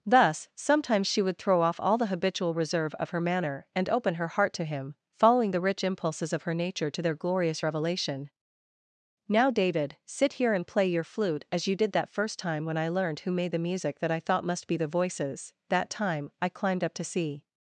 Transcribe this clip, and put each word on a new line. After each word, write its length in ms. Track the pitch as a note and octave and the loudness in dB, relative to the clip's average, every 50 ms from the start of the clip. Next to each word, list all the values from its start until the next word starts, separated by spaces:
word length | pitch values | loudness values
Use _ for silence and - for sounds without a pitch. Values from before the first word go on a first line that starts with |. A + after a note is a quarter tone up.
| _ | _
Thus, 440 | G#3 A#3 C4 A3 D#3+ D3+ - - _ _ | 6 6 8 8 6 4 -2 -10 _ _
sometimes 520 | - - - C#4+ D4+ D4 - A#3 G3 G3 | -6 2 2 2 2 4 2 2 2 2
she 140 | - - G#3+ | 2 0 2
would 160 | F#3+ F#3 F3 | 0 0 -2
throw 240 | - - G3+ F#3 E3+ | -2 0 2 4 4
off 180 | E3 E3 E3+ - | 4 2 2 0
all 180 | - F#3 G#3+ | 0 0 2
the 100 | A#3+ A#3+ | 2 0
habitual 460 | F#3+ F#3+ E3+ F#3+ F#3+ F3+ - F#3 E3+ D#3+ | -2 -2 0 0 -2 0 0 -2 -2 0
reserve 400 | E3 D#3+ D3+ - E3 D#3 D#3 - | 0 -2 0 0 -2 -2 -2 -4
of 160 | - D#3+ - | -6 -6 -4
her 100 | - E3+ | -2 -2
manner 460 | E3+ F3 F3+ F#3 F3 D3 C#3 - - _ _ | 0 0 0 0 -2 -2 -4 -6 -10 _ _
and 120 | F#3 F#3 - | -2 0 0
open 260 | G#3+ B3 - G3 E3 | 0 0 0 0 0
her 140 | E3+ E3+ D#3+ | 0 -4 -2
heart 240 | - - G3+ F#3+ - | 2 0 0 0 0
to 120 | - E3 | -4 -4
him, 300 | D3+ D3+ C#3 C3+ C#3 D3+ _ _ _ _ | -4 -4 -6 -6 -8 -12 _ _ _ _
following 380 | _ A3 A3+ B3 B3+ A#3 G3+ | _ 6 6 6 6 2 2
the 100 | F3+ F3 | 0 0
rich 220 | F3+ F#3+ G3 - - | 0 0 0 0 -2
impulses 500 | F#3 F#3+ - - D#3+ - - E3+ D#3 - | -2 -2 0 -2 -4 -2 -2 -4 -4 -4
of 100 | D#3 - | -4 -2
her 100 | F3+ E3 | -4 -2
nature 360 | E3+ E3+ F3+ F#3 - E3 D3 | -2 -2 -4 -2 -2 -4 -4
to 120 | - - | -2 -2
their 120 | E3 E3+ D3+ | -2 -2 -2
glorious 500 | D3 - F3 F#3 F#3+ F3 D#3+ D#3 - | -2 -2 -2 0 2 0 0 0 0
revelation. 680 | - D#3 D3+ D#3 D3+ E3+ F3+ F#3 - - C#3 C3+ C#3+ D3 _ _ _ _ _ _ _ _ _ _ _ _ _ _ _ _ _ _ _ | -2 -2 -2 0 -2 -2 -2 -2 -2 -4 -4 -6 -8 -12 _ _ _ _ _ _ _ _ _ _ _ _ _ _ _ _ _ _ _
"Now, 240 | - G3+ A3 B3+ C#4 | 2 2 4 4 4
David, 460 | A#3 G#3+ F#3 F#3 D#3+ E3 D3 C#3 - _ _ | 4 2 2 2 2 0 -2 -2 -6 _ _
sit 280 | - - - C4+ C#4+ - | -18 0 0 0 0 2
here 200 | - B3 A#3 G#3+ | 0 0 2 2
and 140 | F3+ F3 | 0 -2
play; 200 | - - G#3+ G3 | -2 0 0 2
your 160 | F#3 E3+ E3 D#3+ | 2 2 0 -2
flute 420 | - - - G#3+ F#3 D3+ C#3+ - _ | -4 -4 -2 0 0 0 -2 -4 _
as 160 | - F3 - | -4 -2 0
you 80 | G3 G3 | -2 0
did 180 | F3 A3 G3+ - | 0 0 2 2
that 160 | F3 D#3 - | -2 -2 0
first 300 | - - G#3 G#3+ - - | -4 -4 -4 -4 -4 -6
time 260 | - F3+ D#3+ D3+ D#3+ | -4 -4 -4 -2 -4
when 120 | D#3+ D#3+ | -2 -2
I 120 | D#3+ D#3+ E3 | -2 -2 0
learned 300 | E3+ F#3+ F#3+ E3+ D3+ - | 0 -2 -2 -2 -4 -4
who 100 | - F#3 | -4 -2
made 220 | F3+ F3+ F3+ F3 | -2 -2 -2 -2
the 80 | E3+ E3 | -2 -2
music 400 | E3+ F3 F#3 F#3 - D3 C#3 _ | -2 -2 -2 -2 -2 -4 -4 _
that 120 | - D#3+ | -2 -2
I 80 | D#3+ D#3+ | -2 -2
thought 260 | _ - F#3 F#3 - | _ 0 -2 0 0
must 220 | F3 F3 - - | -2 -4 -4 -4
be 100 | - E3+ | -4 -2
the 100 | D#3+ D#3+ | -2 -2
'Voices,' 680 | D3+ E3 F3 F3+ F3+ - - D3+ C#3 C3+ - - - _ _ _ _ | -2 0 -2 -2 -2 -2 -4 -4 -4 -6 -8 -12 -18 _ _ _ _
that 200 | F#3+ F3+ F3+ - | -2 -2 -2 -4
time 420 | - - G#3+ F#3+ E3 D3 C#3+ C#3+ _ _ | -6 -4 -2 -2 -2 -4 -6 -8 _ _
I 80 | F3+ F3+ | -6 -6
climbed 340 | _ - - F#3+ F#3 F3+ | _ -4 -2 -2 0 0
up 100 | F3 D#3+ | -2 -4
to 100 | _ - | _ -6
see." 440 | E3 - - F#3+ E3 D3+ C#3+ D3 _ _ _ _ | -10 -4 -4 -2 -2 -2 -6 -8 _ _ _ _